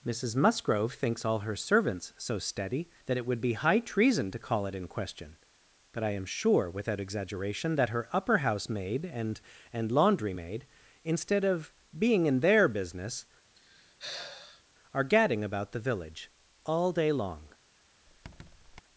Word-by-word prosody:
"Missus 120 Hz, 0 st, -3 dB
Musgrove 135 Hz, -, +3 dB
thinks 115 Hz, -1 st, -2 dB
all 110 Hz, 0 st, +1 dB
her 105 Hz, 0 st, -5 dB
servants 105 Hz, -, +2 dB
so -, -, -4 dB
steady, 130 Hz, -, -4 dB, 0.2 s
that 130 Hz, -2 st, 0 dB
it 125 Hz, -, -4 dB
would 125 Hz, -2 st, -1 dB
be 120 Hz, +1 st, 0 dB
high 160 Hz, -, +4 dB
treason 225 Hz, -, +3 dB
to 115 Hz, -, -8 dB
call 115 Hz, -4 st, -2 dB
it 100 Hz, -, -6 dB
in 95 Hz, -2 st, -7 dB
question; 80 Hz, -1 st, -9 dB, 0.5 s
but 115 Hz, -, -6 dB
I 110 Hz, -, +1 dB
am 100 Hz, -2 st, -5 dB
sure, 155 Hz, -, +2 dB
without 100 Hz, +2 st, -4 dB
exaggeration, 100 Hz, -, -4 dB
that 125 Hz, -6 st, +2 dB
her 115 Hz, -1 st, -3 dB
upper 195 Hz, +4 st, +3 dB
house 110 Hz, -, -1 dB
maid 110 Hz, -, -4 dB
and 115 Hz, -10 st, -5 dB, 0.3 s
and 115 Hz, -1 st, -3 dB
laundry 150 Hz, -, +4 dB
maid, 95 Hz, +9 st, -9 dB, 0.4 s
instead 170 Hz, +5 st, 0 dB
of 180 Hz, -5 st, 0 dB, 0.3 s
being 215 Hz, -7 st, +4 dB
in 130 Hz, -3 st, +4 dB
their 200 Hz, +7 st, +7 dB
business, 100 Hz, +3 st, -6 dB, 1.7 s
are 135 Hz, -, +2 dB
gadding 170 Hz, -, +4 dB
about 100 Hz, 0 st, -5 dB
the 120 Hz, -, -5 dB
village, 90 Hz, -10 st, -5 dB, 0.4 s
all 170 Hz, +3 st, +1 dB
day 160 Hz, -3 st, +2 dB
long. 90 Hz, -, -5 dB
115 Hz, 150 wpm, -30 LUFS, 100-165 Hz, 1.7 s, their